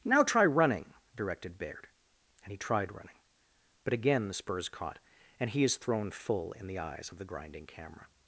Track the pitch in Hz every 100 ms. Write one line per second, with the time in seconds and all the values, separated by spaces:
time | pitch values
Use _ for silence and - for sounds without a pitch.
0 | - 269 285 233 202 143 160 98 - -
1 | _ - 98 85 90 87 80 - - _
2 | _ _ _ _ 101 101 - 110 95 101
3 | - - _ _ _ _ _ _ - 120
4 | 127 135 101 90 - 90 87 - 82 -
5 | _ _ - _ 120 139 131 - - 110
6 | 104 - - 101 85 - 95 95 80 -
7 | - - 95 80 76 76 78 - 80 -
8 | - _